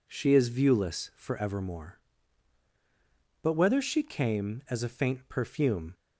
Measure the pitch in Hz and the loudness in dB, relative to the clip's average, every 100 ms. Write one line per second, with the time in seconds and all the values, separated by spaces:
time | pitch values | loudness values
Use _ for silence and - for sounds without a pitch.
0 | _ - 139 139 123 120 139 117 92 - | _ -4 4 4 4 2 4 4 2 -6
1 | - _ - 123 104 98 95 85 82 - | -12 _ -8 -4 -4 -4 -6 -8 -14 -18
2 | _ _ _ _ _ _ _ _ _ _ | _ _ _ _ _ _ _ _ _ _
3 | _ _ _ _ 156 160 190 269 - 320 | _ _ _ _ -2 4 4 2 0 -2
4 | 302 - 123 107 101 113 - 117 117 - | -4 -2 0 0 -2 -8 -6 -6 -6 -2
5 | 131 131 _ - 117 - 139 98 80 - | -2 -2 _ -6 -6 0 0 0 -6 -14
6 | _ | _